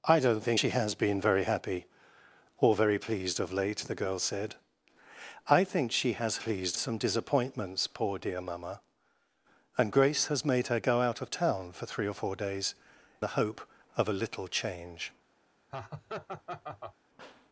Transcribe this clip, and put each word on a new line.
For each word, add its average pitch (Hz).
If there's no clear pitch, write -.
"I 160
don't 117
think 117
she 117
has 110
been 101
very 98
happy 92
or 113
very 104
pleased 92
of 90
late," 98
the -
girl 95
said. 101
"I 170
think 147
she -
has 113
pleased 92
some 113
disappointments, 113
poor 98
dear 90
mamma; 90
and 110
Grace 139
has 147
made 127
her 120
go 120
out 123
of 123
town 95
for -
three 104
or 101
four 98
days 98
the 107
hope 110
of 110
a 98
little 98
change. 87